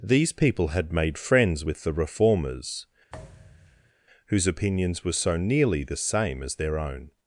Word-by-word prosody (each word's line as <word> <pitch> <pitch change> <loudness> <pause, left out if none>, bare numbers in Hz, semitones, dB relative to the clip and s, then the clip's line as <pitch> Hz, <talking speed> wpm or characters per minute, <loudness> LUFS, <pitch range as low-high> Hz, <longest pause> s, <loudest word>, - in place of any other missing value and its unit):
These 145 +6 +3
people 110 - +2
had 90 0 -3
made 80 -2 -1
friends 115 - +3
with - - -5
the 80 - -1
reformers, 80 - 0 1.4
whose 100 -3 +1
opinions 90 -1 -1
were 90 - -3
so 85 - +1
nearly 115 - +2
the 65 - -8
same 65 0 -1
as 65 - -6
their 80 0 -3
own. 75 -4 -8
85 Hz, 150 wpm, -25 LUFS, 75-105 Hz, 1.4 s, These